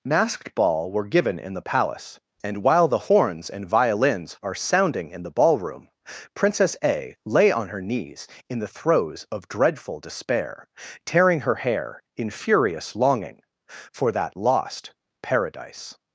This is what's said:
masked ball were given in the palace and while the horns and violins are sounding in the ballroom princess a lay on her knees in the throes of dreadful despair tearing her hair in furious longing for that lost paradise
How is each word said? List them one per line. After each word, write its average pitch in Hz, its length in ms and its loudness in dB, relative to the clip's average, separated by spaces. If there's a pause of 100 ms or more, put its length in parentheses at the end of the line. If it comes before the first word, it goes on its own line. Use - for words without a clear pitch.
masked 175 520 -2
ball 87 360 2
were 104 140 -2
given 113 320 0
in 98 160 -10
the - 80 -8
palace - 580 -4 (240)
and 101 200 -6
while 160 240 4
the 120 180 0
horns 107 460 2
and 98 160 -10
violins 110 760 2
are 92 140 -6
sounding 127 560 0
in 87 100 -10
the 87 80 -8
ballroom 87 640 0 (420)
princess 202 500 2
a 78 400 0
lay 165 280 4
on 107 180 -2
her 98 140 -8
knees 95 440 -6 (220)
in 123 80 -6
the 107 100 -4
throes 104 640 0
of 101 160 -8
dreadful 123 520 0
despair - 680 -6 (380)
tearing 175 360 4
her 123 120 0
hair 87 480 -4 (160)
in 110 140 -4
furious 117 640 0
longing 110 480 0 (240)
for - 440 -4
that 92 240 -2
lost - 600 -2 (260)
paradise - 720 -4 (200)